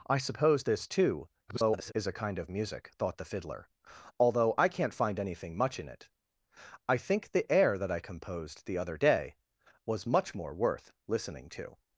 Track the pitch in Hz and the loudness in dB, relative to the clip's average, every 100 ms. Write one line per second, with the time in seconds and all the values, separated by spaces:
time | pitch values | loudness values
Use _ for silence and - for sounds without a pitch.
0 | - 135 - 107 156 143 117 107 - - | 0 0 0 2 4 4 2 0 0 2
1 | 170 80 - _ _ - 110 98 - 107 | 2 2 -8 _ _ 0 2 2 -2 -4
2 | 98 - 107 92 - 95 107 67 - _ | -4 -4 -4 -4 -4 -4 -4 -6 -14 _
3 | 98 - 92 101 80 53 - _ - - | -4 -4 -8 -6 -6 -12 -14 _ -20 -20
4 | - _ 120 117 113 120 180 - 131 - | -20 _ 4 6 2 4 2 2 -2 0
5 | 110 98 98 85 87 85 131 - 73 60 | 0 0 -4 -6 -8 -2 -2 -2 -12 -14
6 | - _ _ _ _ - - - - 127 | -20 _ _ _ _ -20 -20 -10 0 0
7 | - 208 - 185 - 180 156 98 95 85 | 2 -2 2 0 4 4 4 2 -2 -4
8 | - 82 - 87 78 - - 90 85 78 | -6 -12 -8 -8 -8 -10 -4 -4 -4 2
9 | 147 104 69 _ _ _ _ _ - 110 | 4 4 -2 _ _ _ _ _ -6 -4
10 | 117 160 190 98 76 80 110 69 - _ | 0 0 0 -10 -10 -2 -2 -2 -10 _
11 | - 110 - 69 67 - - - _ | -6 -4 -4 -12 -14 -14 -14 -16 _